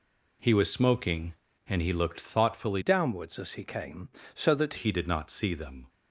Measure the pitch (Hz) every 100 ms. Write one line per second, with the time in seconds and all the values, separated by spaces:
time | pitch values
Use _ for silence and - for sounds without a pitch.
0 | _ _ _ _ 123 104 92 - 123 120
1 | - 82 82 - _ _ - 95 85 87
2 | 82 - - 110 113 - 113 98 92 190
3 | 156 92 82 - - - - - 71 78
4 | 95 - - - - 143 151 - 113 90
5 | 78 80 76 - 101 80 71 67 64 _
6 | _